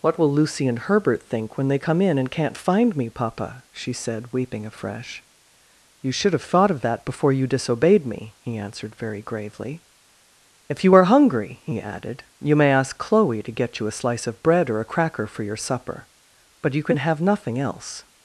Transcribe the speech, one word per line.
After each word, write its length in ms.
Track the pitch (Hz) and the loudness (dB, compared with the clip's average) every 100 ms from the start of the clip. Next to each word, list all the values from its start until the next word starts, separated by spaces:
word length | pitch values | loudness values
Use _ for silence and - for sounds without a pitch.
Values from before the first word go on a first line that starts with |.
"What 160 | 156 165 | 0 2
will 140 | 151 | 2
Lucy 360 | 143 151 - 135 | 4 0 0 -2
and 120 | 120 | -2
Herbert 420 | - 208 208 117 | 0 2 2 0
think 360 | - 117 110 - | -2 -6 -4 -4
when 100 | 135 | 0
they 100 | 139 | 0
come 240 | - 165 | 0 2
in 180 | 196 143 | 2 2
and 140 | 127 | 0
can't 240 | - 147 - | -2 -4 -2
find 400 | - 190 240 156 | 0 2 2 0
me, 140 | 117 | -6
papa?" 540 | - 113 - 107 123 _ | -4 -6 -4 -8 -10 _
she 220 | - - | -12 -8
said, 400 | 120 - 110 123 | -6 -6 -6 -4
weeping 320 | 127 127 110 | -4 -4 -6
afresh. 580 | 107 - 101 110 120 - _ _ _ _ _ _ _ _ | -10 -10 -10 -8 -12 -16 _ _ _ _ _ _ _ _
"You 100 | 131 | -6
should 220 | - 202 | 0 0
have 100 | 156 | 0
thought 280 | - 180 202 | 2 4 4
of 100 | 143 | 2
that 240 | 117 113 | -2 -4
before 300 | - - 147 | -6 0 2
you 120 | 135 131 | 2 0
disobeyed 600 | 131 - 120 156 208 135 | -2 -2 2 4 4 2
me," 280 | 104 107 _ | -10 -12 _
he 160 | - 113 | -10 -8
answered 400 | 101 - 107 - | -8 -10 -14 -10
very 240 | 113 104 | -8 -8
gravely. 640 | 110 110 104 - 104 165 _ _ _ _ _ _ _ _ _ | -8 -10 -10 -10 -12 -12 _ _ _ _ _ _ _ _ _
"If 160 | 143 185 | 2 8
you 100 | |
are 120 | 185 185 | 8 8
hungry," 560 | 262 269 117 104 131 | 6 6 2 -4 -12
he 180 | - 117 | -8 -6
added, 440 | 104 90 107 127 - _ | -6 -10 -10 -12 -16 _
"you 160 | 143 151 | 2 4
may 140 | 143 | 6
ask 260 | 135 131 - | 4 2 -6
Chloe 440 | - 220 185 110 | 2 4 4 0
to 100 | 113 | -6
get 280 | 113 120 - | -4 -4 -2
you 60 | 107 | -6
a 60 | |
slice 360 | - 123 120 - | -2 -2 -2 -6
of 140 | 110 | -2
bread 280 | 160 175 165 | 2 2 2
or 120 | 110 | -2
a 40 | 110 | -2
cracker 400 | - 160 - 110 | -2 -2 -2 -8
for 180 | - | -6
your 120 | 104 110 | -8 -6
supper, 520 | - 127 - - - _ _ _ _ _ | -4 -6 -6 -12 -16 _ _ _ _ _
but 140 | 156 | -4
you 100 | 139 | -2
can 140 | 147 156 | 0 0
have 240 | 147 156 | 0 0
nothing 360 | 180 208 - 120 | 0 0 -2 -4
else." 460 | 131 - - - - _ | -4 -6 -14 -16 -18 _